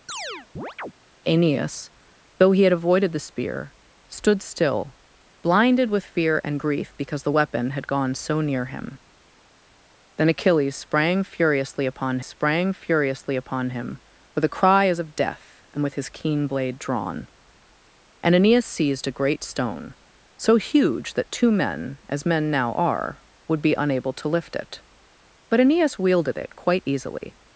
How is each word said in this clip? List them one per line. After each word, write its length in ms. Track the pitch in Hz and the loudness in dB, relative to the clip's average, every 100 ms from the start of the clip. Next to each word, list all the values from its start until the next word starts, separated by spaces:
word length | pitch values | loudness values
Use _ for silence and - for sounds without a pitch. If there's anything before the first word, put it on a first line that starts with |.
| - 960 640 370 240 - - - - _ _ _ - | -12 -12 -10 -12 -12 -12 -10 -10 -14 _ _ _ 0
Aeneas 640 | 165 170 139 156 - - _ _ _ _ _ | 4 4 2 -2 -8 -16 _ _ _ _ _
though 140 | 185 | 4
he 120 | 190 | 6
had 80 | 190 | 4
avoided 400 | 175 170 180 190 | 2 2 2 2
the 80 | 156 | -4
spear, 540 | - - 113 62 143 _ _ _ _ | -8 -8 -6 -6 -10 _ _ _ _
stood 340 | - - 202 | -2 0 0
still, 540 | - - 151 110 135 - _ _ _ _ | -4 -2 0 0 -6 -14 _ _ _ _
blinded 460 | 170 185 247 254 247 | 2 4 4 4 2
with 140 | 202 | 0
fear 380 | - - 160 156 | -2 0 2 0
and 160 | - 147 | -2 -2
grief 320 | 151 143 - - | -2 -2 -6 -8
because 240 | 139 143 | -6 -4
the 100 | - | 0
weapon 420 | 151 151 123 123 | 0 0 -2 -4
had 140 | 139 - | -6 -4
gone 280 | 139 131 131 | -2 -2 -4
so 260 | - 156 | -2 -2
near 240 | 151 131 127 | 0 -2 -4
him; 320 | 135 - 139 _ _ _ _ _ _ _ _ _ _ _ - | -8 -12 -14 _ _ _ _ _ _ _ _ _ _ _ 0
then 140 | 156 | 0
Achilles 460 | 160 190 160 139 - | 2 2 2 0 -6
sprang 460 | - 151 156 190 | -2 0 2 0
furiously 640 | 190 - 165 139 135 - 131 | -4 0 2 2 -2 -4 -4
upon 340 | - 131 127 | -2 -4 -4
sprang 460 | - - 151 160 190 | -6 -4 0 0 0
furiously 640 | 190 - 160 139 131 - 131 | -4 -2 0 0 -4 -4 -4
upon 340 | - 131 127 | -4 -4 -4
him, 300 | 123 123 135 _ _ _ | -6 -8 -12 _ _ _
with 120 | - - | -2 -2
a 100 | - | 4
cry 320 | 185 196 196 | 6 6 4
as 120 | 170 | 0
of 160 | 160 147 | -4 -2
death 480 | 107 - - - _ | -2 -4 -16 -20 _
and 100 | 147 | -4
with 120 | 143 143 | -4 -4
his 120 | - | -10
keen 400 | - 156 147 143 | -6 -2 -2 -2
blade 300 | 135 131 131 | -2 -4 -6
drawn, 500 | - 120 92 - - _ _ _ _ _ _ _ _ _ | -4 -4 -4 -8 -12 _ _ _ _ _ _ _ _ _
and 100 | 175 | 2
Aeneas 320 | 180 202 240 - | 6 6 4 2
seized 420 | - 147 135 139 | -2 -2 -2 -6
a 100 | 135 | -2
great 260 | 139 151 | -2 -2
stone, 500 | - - 120 78 71 - _ _ _ - | -6 -4 -4 -4 -12 -18 _ _ _ -2
so 180 | - 226 | 2 2
huge 600 | - 294 190 110 - - | 4 2 2 0 -4 -6
that 140 | - | -6
two 220 | - 240 | 0 2
men, 460 | 208 117 73 - 139 - | 2 0 -4 -8 -10 -8
as 180 | 143 170 | -4 0
men 240 | 160 151 | 0 0
now 220 | 143 120 - | 0 0 0
are, 440 | 170 110 - - _ _ - | 0 0 -4 -10 _ _ -4
would 120 | 156 | 0
be 120 | 156 | 2
unable 400 | 139 147 131 135 | 2 0 0 -2
to 160 | 127 147 | -4 -2
lift 260 | 170 - - | -2 -2 -10
it, 260 | - - _ _ _ _ _ _ _ | -10 -18 _ _ _ _ _ _ _
but 100 | 226 | 4
Aeneas 400 | 262 330 302 - | 6 4 2 2
wielded 380 | 185 180 143 - | 2 2 2 -4
it 180 | - - | -8 -4
quite 280 | - 185 - | 0 0 0
easily. 500 | 139 - - - - _ | -4 -4 -10 -12 -18 _